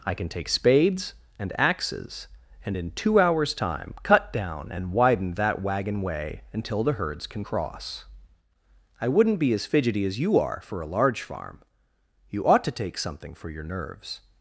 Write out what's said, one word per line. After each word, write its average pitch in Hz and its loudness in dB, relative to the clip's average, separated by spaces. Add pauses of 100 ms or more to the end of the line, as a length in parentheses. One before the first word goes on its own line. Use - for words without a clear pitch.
I 95 -2
can 87 -4
take 82 -6
spades 175 4 (240)
and 98 -6
axes, - -2 (380)
and 98 -2
in 87 -4
two 214 4
hours' 165 4
time 80 -4 (100)
cut - 6
down 87 -6
and 90 -6
widen 98 4
that 104 0
wagon 98 -2
way 78 -4 (100)
until 110 -2
the 143 2
herds 80 -6
can 104 -10
cross. - -6 (960)
I 120 0
wouldn't 208 4
be 135 4
as 104 -2
fidgety 117 2
as 95 -2
you 175 2
are 67 -2
for 92 -8
a 78 -8
large 113 0
farm. 50 -12 (680)
You 101 -4
ought 175 6
to 143 -2
take 98 -8
something 76 -8
for - -12
your 78 -10
nerves." - -10 (200)